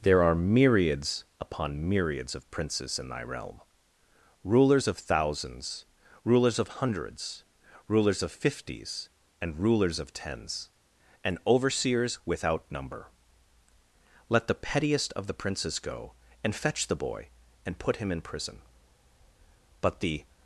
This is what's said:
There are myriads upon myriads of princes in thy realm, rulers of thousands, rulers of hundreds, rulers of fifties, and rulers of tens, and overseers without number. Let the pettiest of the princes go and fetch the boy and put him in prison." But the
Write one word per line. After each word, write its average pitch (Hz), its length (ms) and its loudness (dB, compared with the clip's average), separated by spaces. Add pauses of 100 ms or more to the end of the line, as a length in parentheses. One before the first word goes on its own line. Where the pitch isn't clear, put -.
There 92 200 8
are 82 100 6
myriads 90 920 4 (140)
upon 76 480 -6
myriads 80 460 -2
of - 160 -14
princes - 480 -6
in 64 120 -10
thy 62 120 -10
realm, 95 400 -12 (800)
rulers 135 440 6
of 95 100 -2
thousands, 73 880 -2 (400)
rulers 120 320 6
of - 220 -4
hundreds, 85 640 -6 (440)
rulers 104 360 4
of 85 80 -4
fifties, - 760 -6 (300)
and 80 200 -6
rulers 98 400 2
of 73 120 -8
tens, - 580 -12 (540)
and - 220 0
overseers 123 800 2
without 82 460 0
number. 69 400 -10 (1160)
Let 113 200 0
the - 80 0
pettiest 147 580 -2
of 98 140 -6
the - 80 -6
princes 95 420 -6
go - 360 -10 (300)
and 110 120 -2
fetch - 320 -4
the 92 80 0
boy 62 320 -6 (380)
and 90 140 -8
put - 180 -2
him 101 140 -4
in 82 100 -4
prison." - 380 -10 (1200)
But - 180 0
the 78 260 -2 (200)